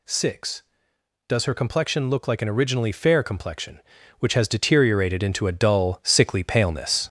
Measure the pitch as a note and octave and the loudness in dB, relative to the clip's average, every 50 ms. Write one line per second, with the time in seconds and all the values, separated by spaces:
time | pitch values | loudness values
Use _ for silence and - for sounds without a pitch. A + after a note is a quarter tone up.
0 | _ - - - - C#3 - _ - - - - _ _ _ _ _ _ _ _ | _ -6 -6 -2 -2 -4 -4 _ -10 -12 -12 -12 _ _ _ _ _ _ _ _
1 | _ _ _ _ _ - B2 A#2+ - - A#2+ - C3 A#2 - D#3+ D#3 - - D#3 | _ _ _ _ _ -4 -2 -2 -2 -2 -2 -2 -4 -2 -2 -4 -2 -2 -2 -2
2 | C3+ B2+ C#3 C3 - - A#2 - A#2+ G#2+ G#2 A#2+ C#3+ C3 B2+ B2+ A#2 A2 G2 - | -2 0 -2 -2 -2 -4 -2 -2 -2 -2 0 0 0 0 0 -2 -2 -2 -4 0
3 | - D#3+ E3 D3+ A#2+ - G2+ F2+ - F2+ E2 - - - D#2+ - _ _ _ - | 2 2 2 2 2 -2 -6 -8 -8 -10 -10 -10 -12 -14 -16 -20 _ _ _ -20
4 | - - _ _ - A#2 - B2+ A2 - - G#2+ - - D#3+ D3 C3+ A#2 G#2 G2+ | -20 -20 _ _ -4 0 2 0 0 0 -2 -2 2 4 4 6 6 4 4 2
5 | F#2+ F#2 F#2 F2+ G2+ G2 F#2 - G#2+ F#2+ F2 F2 A#2 G#2+ G#2 G2 F#2 F2+ F2+ - | 0 0 0 0 -2 -2 -2 0 -2 -2 0 2 2 4 4 4 2 0 -2 -4
6 | _ - - - B2 - - G2 F2+ - - A#2 G#2 F2 D#2+ C2+ - - - - | _ 0 4 4 4 2 2 -4 -4 2 2 2 2 2 -2 -4 -4 -4 -4 -4
7 | - - | -2 -6